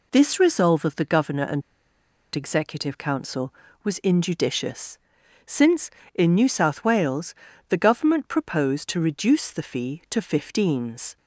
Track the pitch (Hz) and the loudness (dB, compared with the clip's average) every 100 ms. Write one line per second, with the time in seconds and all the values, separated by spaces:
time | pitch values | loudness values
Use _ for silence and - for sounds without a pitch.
0 | _ 254 285 - 370 - 175 160 160 - | _ 2 4 4 2 4 2 2 0 -4
1 | 156 160 147 143 143 143 - _ _ _ | 0 0 0 -4 -2 -4 -8 _ _ _
2 | _ _ _ 143 139 156 151 156 - - | _ _ _ -8 -2 -2 -4 -8 -8 -6
3 | 151 135 123 135 131 _ _ _ 208 190 | -4 -4 -4 -6 -8 _ _ _ -6 -2
4 | 196 180 170 170 147 - 123 117 - - | 2 2 2 -2 -2 -2 -6 -8 -10 -10
5 | _ _ _ _ - - 294 339 - _ | _ _ _ _ -6 4 4 4 -2 _
6 | - - 170 175 254 - 160 - 226 226 | -10 0 4 4 2 2 0 0 0 2
7 | 151 135 170 - - - _ 180 208 240 | 0 -2 -8 -14 -20 -20 _ 2 2 4
8 | 311 320 - 330 - 160 139 143 - 175 | 2 0 -2 -6 -2 -2 0 -2 -4 -2
9 | 160 151 214 302 - - - 127 123 151 | -2 0 2 2 0 -8 -8 -6 -6 -8
10 | _ 226 - 151 - - 196 135 120 117 | _ -6 -2 -4 -2 -2 0 0 -4 -6
11 | - - | -8 -8